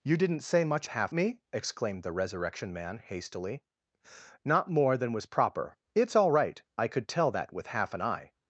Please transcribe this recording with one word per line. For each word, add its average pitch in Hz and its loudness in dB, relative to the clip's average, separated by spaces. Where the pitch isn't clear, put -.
"You 151 2
didn't 170 2
say 170 2
much 151 -2
half 110 -2
me?" 202 0
exclaimed 101 -4
the 90 -4
Resurrection 90 -4
Man, 87 -8
hastily. 98 -8
"Not 165 2
more 135 4
than 120 -2
was 107 -4
proper. - 0
It's 226 4
all 190 6
right, 143 2
I 113 0
could - -4
tell 160 2
that 95 -4
with 87 -6
half 104 -2
an 90 -6
eye." 90 -4